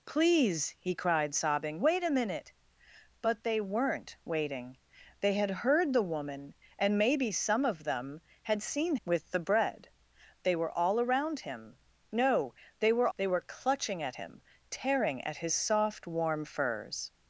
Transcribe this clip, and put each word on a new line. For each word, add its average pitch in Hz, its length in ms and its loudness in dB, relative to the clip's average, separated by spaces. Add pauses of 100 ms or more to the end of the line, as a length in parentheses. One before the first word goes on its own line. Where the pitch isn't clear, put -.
"Please!" 294 720 2
he 185 160 -2
cried, 156 400 2
sobbing. 151 440 0
"Wait 339 240 2
a 339 60 0
minute!" 226 420 -2 (720)
But 220 220 0
they 220 180 0
weren't 196 640 -2
waiting. 139 520 -4 (420)
They 202 160 2
had 202 160 0
heard 277 420 2
the 247 80 4
woman 147 540 -6 (240)
and 202 180 4
maybe 240 340 2
some 226 340 0
of 170 180 -2
them 139 360 -4 (220)
had 214 220 -2
seen 320 400 -2
with 170 280 0
the 180 80 0
bread. 196 500 0 (540)
They 180 120 2
were 165 160 -2
all 185 260 2
around 262 420 0
him 113 360 -10 (340)
no, 220 440 2 (240)
they 220 160 4
were; 240 220 2
they 196 120 -2
were 180 120 2
clutching 220 600 -4
at 131 140 -4
him, - 280 -12 (300)
tearing 240 520 0
at 151 140 -6
his 165 160 -2
soft, 214 540 -2
warm 160 360 -2
furs. 120 680 -4 (180)